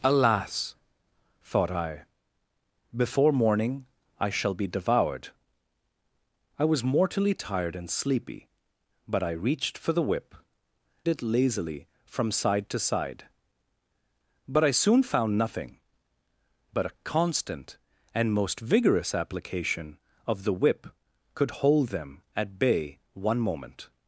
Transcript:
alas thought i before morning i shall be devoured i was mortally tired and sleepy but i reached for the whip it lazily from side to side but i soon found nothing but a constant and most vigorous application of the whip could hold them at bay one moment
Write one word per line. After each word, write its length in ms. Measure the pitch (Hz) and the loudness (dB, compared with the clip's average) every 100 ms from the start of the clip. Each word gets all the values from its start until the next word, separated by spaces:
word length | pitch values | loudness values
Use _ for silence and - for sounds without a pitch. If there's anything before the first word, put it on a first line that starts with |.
alas 680 | 135 143 123 104 - - - _ _ _ _ _ _ _ | 4 4 4 2 -2 -8 -10 _ _ _ _ _ _ _
thought 260 | - 107 87 | -2 0 0
i 360 | 90 82 76 - _ _ _ _ _ _ _ _ | -2 -4 -8 -16 _ _ _ _ _ _ _ _
before 360 | 120 120 - 147 | -2 0 4 4
morning 540 | 139 110 107 113 135 131 _ _ _ | 6 4 4 0 -4 -12 _ _ _
i 120 | 104 | -4
shall 240 | - 104 | 0 -2
be 100 | 95 | -2
devoured 640 | 95 98 92 120 82 67 - _ _ _ _ _ _ _ _ _ _ _ _ - | -2 -2 2 2 2 -2 -12 _ _ _ _ _ _ _ _ _ _ _ _ -2
i 80 | |
was 180 | 156 151 | 0 2
mortally 520 | 123 143 185 - 202 | 2 2 2 2 0
tired 400 | 196 - 95 87 | -2 -4 -2 -2
and 120 | 87 87 | -6 -6
sleepy 640 | - 139 131 - 53 _ _ _ _ _ _ - | -6 -2 -2 -2 -14 _ _ _ _ _ _ -4
but 140 | 104 | -2
i 80 | 87 | -2
reached 480 | 82 104 147 - - | -2 -2 -2 -4 -4
for 160 | - | -2
the 80 | 160 | 0
whip 320 | 127 82 _ - _ _ _ _ _ _ 165 | 0 -2 _ -20 _ _ _ _ _ _ -4
it 160 | 160 | -2
lazily 640 | 117 117 131 104 82 73 - _ _ | 0 2 2 0 -4 -8 -12 _ _
from 240 | - 113 | -4 -2
side 400 | - 110 101 101 | 0 0 0 -2
to 100 | 117 | -6
side 440 | - 95 71 64 - _ _ _ _ _ _ _ _ _ _ _ - | -2 -2 -4 -10 -20 _ _ _ _ _ _ _ _ _ _ _ -2
but 160 | 143 | 2
i 60 | 151 | 2
soon 320 | 127 202 247 | 2 4 4
found 340 | 247 131 110 104 | 4 0 2 2
nothing 440 | 113 - 64 - _ _ _ _ _ _ _ _ _ | 0 -4 -10 -16 _ _ _ _ _ _ _ _ _
but 140 | - 90 | -4 -4
a 80 | _ | _
constant 760 | - 156 170 151 - 78 67 - _ _ _ | -2 0 0 -2 -6 -10 -12 -20 _ _ _
and 200 | 113 117 | -2 0
most 260 | 104 98 - | 2 0 -4
vigorous 560 | 113 214 233 95 - 92 | 0 2 4 2 0 -4
application 840 | 82 92 - 92 82 - 78 76 _ _ - | -4 -8 -6 -6 -4 -6 -10 -16 _ _ -6
of 160 | 101 | -2
the 100 | 98 | -2
whip 320 | 95 143 - - _ _ _ _ | 2 2 0 -8 _ _ _ _
could 300 | - 139 - | -4 -4 2
hold 240 | 139 151 127 | 2 2 0
them 340 | 90 71 69 _ 107 | -4 -8 -16 _ -6
at 240 | 101 95 | -6 0
bay 400 | 127 90 76 - _ | 2 2 -2 -12 _
one 260 | 95 101 120 | -6 -2 0
moment 500 | 110 76 62 - - _ | -2 -4 -10 -18 -20 _